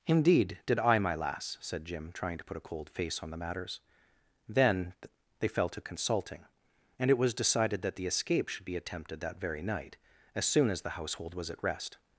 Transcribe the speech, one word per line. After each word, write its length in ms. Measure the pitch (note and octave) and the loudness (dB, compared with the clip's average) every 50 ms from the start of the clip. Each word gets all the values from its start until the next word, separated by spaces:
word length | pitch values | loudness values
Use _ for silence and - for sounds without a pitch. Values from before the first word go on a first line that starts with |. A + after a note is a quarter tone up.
| _ | _
"Indeed, 520 | - E3 E3 D3 E3 F3+ C3+ G2+ F2+ G2 - _ | 4 4 6 8 8 8 8 6 2 -2 -10 _
did 140 | - A#2+ - | 0 0 4
I, 200 | A2 A#2+ A2+ G#2+ | 6 6 6 6
my 160 | G2+ F2+ E2 | 4 2 0
lass," 420 | D#2+ D#2+ C#2+ C#2+ - - - - - | 0 -2 -4 -4 -6 -8 -10 -10 -10
said 240 | - - - D#2+ D#2+ | -8 -8 -8 -6 -6
Jim, 260 | E2+ F2 D#2 D#2 E2 | -6 -8 -8 -8 -10
trying 260 | F2 - - F2 E2+ | -8 -6 -4 -4 -4
to 60 | D#2 - | -6 -8
put 140 | - E2 | -10 -10
a 40 | E2 | -10
cold 280 | - - F2 D#2 D#2 - | -8 -8 -8 -8 -8 -8
face 300 | _ - F2+ E2 - - | _ -4 -4 -4 -4 -6
on 100 | - D#2+ | -6 -8
the 80 | D#2+ | -8
matters. 420 | E2 E2+ E2+ F2 F#2 F2+ F2+ - - _ _ _ _ _ _ _ _ _ _ _ _ _ - | -6 -6 -6 -6 -6 -6 -8 -12 -14 _ _ _ _ _ _ _ _ _ _ _ _ _ -2
Then, 440 | G#2+ C3 C3+ A2+ F#2+ F#2 F2+ F2+ - _ - - _ _ _ _ _ _ | 4 6 6 6 6 2 -2 -6 -8 _ -20 -20 _ _ _ _ _ _
they 80 | - | -4
fell 220 | - - - F#2 F2 | -2 0 0 0 0
to 120 | - G2+ | -2 -8
consulting, 640 | - - F2 - - - A#2 G2+ - - - - - - _ _ _ _ _ _ _ _ _ | -12 -10 -8 -6 -2 0 0 -2 -2 -6 -14 -14 -16 -20 _ _ _ _ _ _ _ _ _
and 120 | - B2+ C3 | -2 4 4
it 80 | C3+ | 6
was 160 | A#2 B2+ B2 A2+ | 6 4 2 2
decided 480 | - A2+ - - A#2+ A2+ G#2 G#2 F#2 | 2 0 2 4 4 2 2 0 -2
that 140 | F#2+ F#2+ - | -2 -4 -4
the 100 | - F#2 | -2 -4
escape 420 | F2+ - - - - E3+ D3+ - | -2 -2 -4 -2 0 0 0 0
should 180 | - - - F#2+ | -2 -8 -10 -8
be 100 | F#2 F2 | -6 -6
attempted 440 | F2 - - - E2 D#2 - E2 D2+ | -6 -6 -6 -8 -8 -8 -10 -10 -6
that 200 | - D#2 E2 F2+ | -6 -8 -6 -4
very 220 | F#2 F2 D#2 D2+ | -4 -4 -4 -4
night, 360 | D#2+ G#2 G#2+ E2 C#2+ - - _ _ _ _ _ _ _ _ | -4 -4 -4 -4 -6 -10 -16 _ _ _ _ _ _ _ _
as 120 | G#2 - | 0 0
soon 240 | - - D#3 C#3 A2+ | 4 4 6 4 4
as 120 | F#2 E2+ | 2 0
the 80 | - F2+ | -4 -6
household 440 | - F2 D#2+ D#2 - - E2+ E2 E2+ | -6 -6 -6 -6 -6 -6 -8 -8 -8
was 160 | F2+ E2+ E2 | -8 -6 -8
at 120 | - - | -6 -2
rest. 360 | - F#2+ D#2+ - - - - _ _ _ _ | -2 -2 -2 -2 -8 -12 -14 _ _ _ _